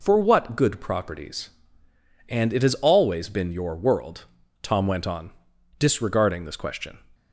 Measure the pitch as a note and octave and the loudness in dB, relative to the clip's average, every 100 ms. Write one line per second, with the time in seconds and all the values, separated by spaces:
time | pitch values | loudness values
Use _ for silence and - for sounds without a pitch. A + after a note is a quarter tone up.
0 | - G#3+ G3+ G#3 - A#2 B2 F2 - F2+ | 4 4 6 4 2 0 0 0 -6 -6
1 | F2+ D#2 - - - _ _ _ _ _ | -6 -12 -12 -14 -16 _ _ _ _ _
2 | _ _ - A#2 A2+ B2 C3 - D3 G3 | _ _ -6 -2 0 2 2 4 4 4
3 | C3+ E2+ F2 G#2 F2 E2+ F2 E2 A#2+ G#2 | 4 -2 -4 -4 -4 -4 -6 -2 0 0
4 | C#2 F2 - _ _ _ - G#2 G2 F#2 | -2 -16 -20 _ _ _ -2 0 2 -2
5 | F#2 E2+ E2 - _ _ _ _ D3 - | -4 -8 -10 -20 _ _ _ _ 0 0
6 | A2 A2 G#2+ F2 D#2+ - D2+ - - - | 0 2 2 0 -10 -8 -8 -8 -14 -16
7 | _ _ _ | _ _ _